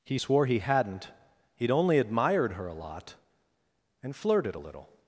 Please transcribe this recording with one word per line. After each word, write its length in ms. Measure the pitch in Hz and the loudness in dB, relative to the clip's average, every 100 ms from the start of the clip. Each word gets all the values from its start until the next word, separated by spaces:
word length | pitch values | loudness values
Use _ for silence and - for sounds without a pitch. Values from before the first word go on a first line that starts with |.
He 140 | - | -4
swore 340 | 135 - 139 135 | -6 2 2 4
he 120 | 117 | 0
hadn't; 500 | 110 135 107 95 - - _ _ _ | 2 2 2 -6 -12 -20 _ _ _
he'd 160 | _ 120 | _ 0
only 280 | 139 180 151 | 2 4 4
admired 540 | 110 117 135 190 120 | 2 0 2 2 0
her 140 | 92 92 | -4 -8
a 80 | |
lot, 400 | 80 80 78 - - _ _ _ _ _ _ _ _ | -8 -10 -12 -14 -20 _ _ _ _ _ _ _ _
and 120 | 127 | -12
flirted 400 | 143 208 214 120 | -4 2 2 0
a 60 | 78 | -6
little. 360 | 76 71 - _ | -12 -14 -18 _